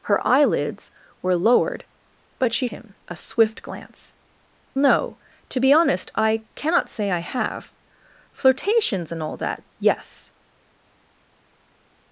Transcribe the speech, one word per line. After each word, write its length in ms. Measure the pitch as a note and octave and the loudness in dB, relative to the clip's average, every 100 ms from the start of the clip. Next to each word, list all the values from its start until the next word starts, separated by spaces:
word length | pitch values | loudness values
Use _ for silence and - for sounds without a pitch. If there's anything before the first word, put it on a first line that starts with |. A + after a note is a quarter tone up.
Her 240 | - G3+ | 0 0
eyelids 640 | - C4 C4+ D3+ D3 G3+ - _ - _ | 2 4 4 2 -2 -6 -14 _ -20 _
were 140 | F#3 | -2
lowered 500 | F3 G3 A#3+ D#3+ - - _ _ _ _ _ | 2 4 4 2 -4 -12 _ _ _ _ _
but 160 | B3 | -2
she 120 | - B3 | 0 -4
him 280 | E3 - - - | -6 -14 -20 -10
a 80 | E3+ | -8
swift 440 | - - A3 A3 | -4 2 2 0
glance. 520 | - - - - - _ _ _ _ _ _ C4+ | -10 -10 -12 -10 -12 _ _ _ _ _ _ 2
"No 400 | C#4 E3 - - _ _ _ | 4 4 0 -10 _ _ _
to 100 | B3+ | 0
be 140 | C4 | 4
honest, 380 | D4+ D#4+ F#3 - | 4 4 0 -2
I 300 | - A3 A3 A3 | 0 0 0 -6
cannot 360 | - D4+ F4 - | -6 0 0 -2
say 200 | - G3+ | -4 -2
I 100 | F3 | -2
have. 520 | E3+ B3+ - G2 - _ _ _ _ _ _ | -4 -4 -4 -6 -12 _ _ _ _ _ _
Flirtations 800 | - C4 C4 - A#4 - F#3+ E3 | 2 2 2 2 0 0 -4 -4
and 120 | E3 | -6
all 160 | D#3 - | -6 -4
that, 260 | D#3 - _ _ | -4 -4 _ _
yes. 540 | G3+ - - - - _ _ _ _ _ _ _ _ _ _ _ _ _ _ _ _ _ _ | 0 0 -6 -12 -12 _ _ _ _ _ _ _ _ _ _ _ _ _ _ _ _ _ _